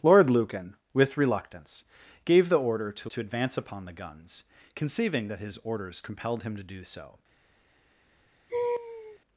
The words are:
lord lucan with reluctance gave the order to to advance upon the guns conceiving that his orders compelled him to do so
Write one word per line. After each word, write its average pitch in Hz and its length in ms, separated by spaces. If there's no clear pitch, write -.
lord 165 280
lucan 104 440
with 135 200
reluctance 104 680
gave 175 240
the 165 100
order 113 320
to - 180
to - 100
advance 120 380
upon 101 260
the 90 80
guns 82 520
conceiving 151 540
that 104 100
his 104 260
orders 104 360
compelled 113 440
him 110 120
to 101 60
do 95 200
so 73 360